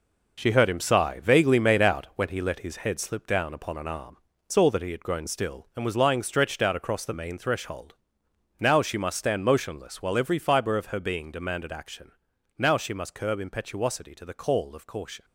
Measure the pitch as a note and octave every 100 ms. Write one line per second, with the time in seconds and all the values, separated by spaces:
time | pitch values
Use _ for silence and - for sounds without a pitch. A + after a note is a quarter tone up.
0 | _ _ _ - B2 A#2+ G#2+ F2 - A2
1 | D2+ C2+ F2 C#3+ C#3 B2+ A2+ G#2+ G#2 C#2+
2 | - - F#2+ F#2+ F#2 F2 F2+ - A2 F2
3 | - A2 - G2 D#2+ D2+ - D#2+ D#2 D#2
4 | C#2 - _ _ _ - D#3+ F#2+ F2+ E2
5 | - E2+ D#2 - F2+ C2+ - - A#2 G#2+
6 | C#3 B2+ A2 C#3+ C#3 - G#2 F2+ - G#2
7 | - E2 E2+ F2+ B2+ A#2 - D2 - _
8 | _ _ _ _ _ _ A#2 D3+ - G#2+
9 | F#2 - A#2+ G2+ G2+ C3+ - D2+ C2 -
10 | F#2 G#2+ C3 E3+ - C3+ A2 G#2+ - G#2
11 | F#2 F2 D#2 E2+ F2+ F2 E2 D#2+ - -
12 | - _ _ _ _ - C3+ C#3+ - G2
13 | - - G#2+ G#2 F#2+ A#2 - G2+ A#2+ -
14 | - D2 F2 - - B2+ C#2+ D2+ - A2+
15 | E2+ - _